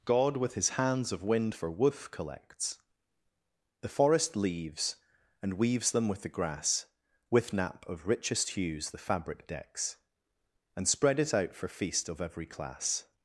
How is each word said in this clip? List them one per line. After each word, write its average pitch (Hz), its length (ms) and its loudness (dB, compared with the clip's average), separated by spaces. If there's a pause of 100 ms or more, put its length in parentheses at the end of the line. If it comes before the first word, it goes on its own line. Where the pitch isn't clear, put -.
God 131 320 4
with 127 180 0
His - 160 2
hands 131 420 0
of 90 100 -6
wind 110 320 2
for 82 200 -4
woof 123 400 0
collects - 680 -8 (1000)
The - 80 -6
forest 147 460 4
leaves, 85 640 -2 (440)
and 98 120 -2
weaves 117 380 2
them 113 160 2
with 95 140 -2
the 85 80 -6
grass, - 560 -2 (440)
With 117 240 4
nap 92 340 -2
of 85 200 -6
richest - 440 0
hues 80 400 -2
the - 80 -12
fabric 85 500 -4
decks, - 500 -8 (760)
And 92 120 -2
spread 139 320 4
it 151 140 2
out 98 220 0
for 90 120 -8
feast - 420 -4
of 80 120 -8
every 82 240 -6
class. - 600 -6 (180)